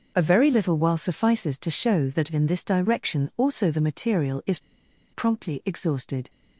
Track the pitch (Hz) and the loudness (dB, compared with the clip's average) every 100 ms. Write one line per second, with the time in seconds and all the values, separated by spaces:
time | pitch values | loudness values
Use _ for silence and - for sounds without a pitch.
0 | _ 185 165 185 294 233 185 156 165 165 | _ -2 4 4 6 2 2 2 2 2
1 | - - 226 233 156 131 175 - 240 190 | -2 0 0 2 -2 -4 -4 -2 0 2
2 | 135 139 151 156 151 175 - 185 185 233 | 0 -2 -2 0 0 0 0 0 2 -2
3 | - 147 139 - 269 - 180 156 151 - | -2 -2 -4 0 0 2 0 2 -2 -2
4 | 233 196 135 135 - 185 _ _ _ _ | -2 0 0 -2 -2 -4 _ _ _ _
5 | _ - 226 220 - 147 - 170 165 135 | _ -4 -2 -2 -4 -6 -4 -2 -2 -2
6 | - 131 127 _ _ | -4 -6 -6 _ _